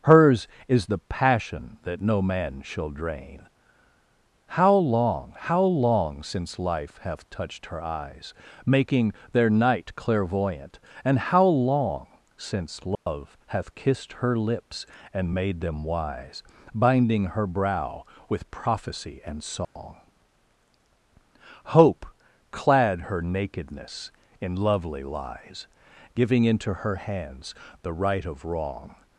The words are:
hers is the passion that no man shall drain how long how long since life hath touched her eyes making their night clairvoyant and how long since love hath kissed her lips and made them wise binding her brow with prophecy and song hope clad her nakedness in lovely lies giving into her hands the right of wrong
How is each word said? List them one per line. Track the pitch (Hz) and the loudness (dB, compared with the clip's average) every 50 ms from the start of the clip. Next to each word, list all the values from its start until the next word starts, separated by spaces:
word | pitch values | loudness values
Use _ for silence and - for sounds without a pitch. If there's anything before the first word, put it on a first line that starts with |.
| - | 10
hers | 147 160 160 160 147 127 104 - - - - - | 10 10 10 10 8 6 4 0 -10 -20 -20 -2
is | - 127 123 - | 2 2 2 2
the | - 104 | 0 -4
passion | 87 _ _ - - 135 131 123 113 - - 85 78 60 62 - - _ | -4 _ _ -4 2 2 4 4 2 -2 -6 -10 -12 -12 -14 -18 -12 _
that | 90 87 - | -8 -6 -2
no | 98 107 110 101 95 | 0 0 2 2 2
man | 95 92 92 87 73 67 69 - | 0 0 -2 -4 -6 -8 -10 -14
shall | - - - 80 76 | -10 -8 -6 -6 -6
drain | 73 71 82 82 78 - - - - - - _ _ _ _ _ _ _ _ _ _ _ _ _ _ _ _ _ _ _ _ | -6 -6 -6 -6 -6 -8 -12 -16 -20 -20 -20 _ _ _ _ _ _ _ _ _ _ _ _ _ _ _ _ _ _ _ _
how | _ - 160 180 196 202 | _ 0 2 4 6 6
long | 196 175 139 113 117 120 117 95 - - - - | 4 4 2 2 2 2 2 0 -2 -6 -12 -18
how | - - - 165 180 190 | -12 -4 -2 0 2 2
long | 190 180 147 123 120 117 104 85 76 71 71 76 | 2 2 2 2 4 2 2 0 -2 -6 -10 -12
since | - - 95 87 - - | -8 -8 -6 -6 -8 -8
life | - 90 90 85 78 73 - - - - | -6 -4 -2 -2 -4 -6 -10 -14 -12 -8
hath | 92 78 - - _ | -8 -8 -8 -12 _
touched | - - 92 78 - - - | -10 -10 -10 -10 -10 -16 -14
her | - 87 78 | -12 -12 -10
eyes | 82 82 80 78 73 69 69 71 - - - - - - - - - | -8 -8 -8 -8 -10 -12 -16 -18 -20 -20 -20 -20 -20 -20 -20 -6 0
making | 123 135 135 131 - 139 127 117 107 - - - - | 2 2 2 2 2 2 2 2 0 -2 -4 -18 -2
their | - 123 117 113 | 2 2 4 4
night | 107 110 117 127 120 90 - - - | 4 4 4 4 2 0 -4 -12 -16
clairvoyant | - - - 113 107 98 85 95 98 98 98 87 69 69 - - - _ - - - - | -8 -2 0 0 0 0 -2 -2 -2 -2 -2 -4 -8 -12 -18 -20 -20 _ -20 -20 -6 -2
and | 131 139 123 | 0 0 0
how | - - 180 185 190 | 0 2 4 4 6
long | 190 165 135 123 127 139 147 131 98 73 67 - _ _ _ _ _ _ | 6 4 2 2 2 0 0 0 -2 -4 -6 -10 _ _ _ _ _ _
since | - - - - 98 85 - - - - | -16 -10 -6 -4 -4 -4 -6 -12 -12 -6
love | 92 98 - _ - 76 73 69 - - _ _ | -6 -6 -4 _ -6 -6 -6 -10 -14 -20 _ _
hath | _ - 98 90 - _ | _ -6 -6 -6 -6 _
kissed | - - 135 131 - - - - | -2 0 0 0 0 -4 -18 -10
her | - - 123 123 113 | -4 -2 0 0 0
lips | 107 110 117 95 _ _ - - - - - - - - - | 0 -2 -4 -4 _ _ -14 -14 -14 -16 -18 -20 -20 -8 -6
and | 98 92 85 90 | -4 -4 -2 -2
made | 95 95 98 92 82 | -2 -2 -2 -4 -4
them | 90 85 78 76 76 | -4 -6 -4 -4 -4
wise | 78 85 85 78 76 65 62 - - - - _ - _ - - - - | -4 -4 -4 -4 -4 -8 -10 -14 -16 -18 -20 _ -20 _ -20 -20 -10 -2
binding | 110 120 123 131 127 123 110 113 104 98 | 2 4 4 6 6 4 4 4 2 0
her | 87 - 107 107 | -2 -2 -2 -2
brow | 92 85 98 98 98 98 85 71 62 55 - - - - - - _ | -2 -2 -2 0 0 0 -2 -4 -6 -8 -12 -16 -18 -20 -20 -4 _
with | 110 - - _ | -4 -4 -4 _
prophecy | - - - 123 113 - - - 87 - - - - 65 - | -16 -6 -2 -2 -2 -2 -4 -10 -10 -10 -12 -14 -14 -12 -12
and | 82 76 76 - | -10 -10 -10 -10
song | - - - 90 - _ - - - - - _ _ _ _ _ _ _ _ _ _ _ _ _ _ _ _ _ _ _ _ _ _ _ - _ _ _ _ - - - - _ | -10 -8 -8 -8 -8 _ -18 -18 -18 -18 -20 _ _ _ _ _ _ _ _ _ _ _ _ _ _ _ _ _ _ _ _ _ _ _ -20 _ _ _ _ -20 -20 -20 -20 _
hope | - - 160 165 135 - _ - - _ _ _ _ _ _ _ _ | 4 8 8 8 8 6 _ -10 -18 _ _ _ _ _ _ _ _
clad | - - - 147 139 135 123 107 92 87 | -14 -2 4 4 6 6 6 4 2 -2
her | 82 - 98 87 | -4 -4 -4 -2
nakedness | 82 87 90 95 101 98 - 95 78 67 73 69 - - - - - - _ _ _ _ _ _ | -2 -2 -2 -2 -4 -4 -6 -10 -10 -10 -12 -14 -14 -16 -16 -16 -16 -16 _ _ _ _ _ _
in | 101 92 90 | -8 -6 -4
lovely | 92 101 107 104 98 82 82 73 67 67 | 0 2 2 0 0 -2 -6 -10 -8 -8
lies | 69 73 73 67 64 57 - - - 92 - - _ _ _ _ - - - - - _ | -8 -8 -8 -8 -10 -12 -14 -16 -18 -18 -18 -18 _ _ _ _ -20 -20 -20 -20 -8 _
giving | 117 123 107 131 120 117 | 0 2 2 4 4 4
into | 113 110 110 - 110 95 | 4 2 2 0 -4 -6
her | - - 107 98 | -4 -4 -4 -4
hands | 92 - - 101 92 82 69 67 65 - - - - - - - _ | -4 -6 -8 -8 -8 -8 -10 -14 -16 -16 -18 -18 -18 -20 -20 -20 _
the | - 90 | -10 -8
right | 82 82 95 98 98 98 80 | -4 -2 0 0 0 -2 -4
of | 90 76 71 - | -6 -10 -10 -8
wrong | 82 85 82 76 71 64 60 - 67 - _ _ _ _ | -6 -4 -4 -4 -6 -8 -10 -14 -18 -20 _ _ _ _